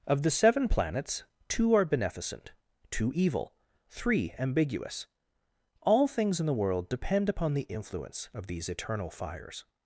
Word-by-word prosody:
"Of 140 0 +2
the 160 - +4
seven 230 - +6
planets, - - -2 0.2
two 230 -1 +3
are 205 -3 +7
beneficent; 160 - -3 0.4
two 115 +3 -1
evil; 180 +1 0 0.4
three 240 -4 0
ambiguous: 130 0 -1 0.7
all 235 +7 +6
things 215 - 0
in 165 - 0
the 150 - +2
world 95 -6 -1
depend 200 +11 0
upon 165 -6 0
the 140 -1 0
influence 110 -5 -8
of 95 - -10
these 85 0 -6
eternal 100 0 -4
fires. - - -10
155 Hz, 145 wpm, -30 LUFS, -, 0.7 s, are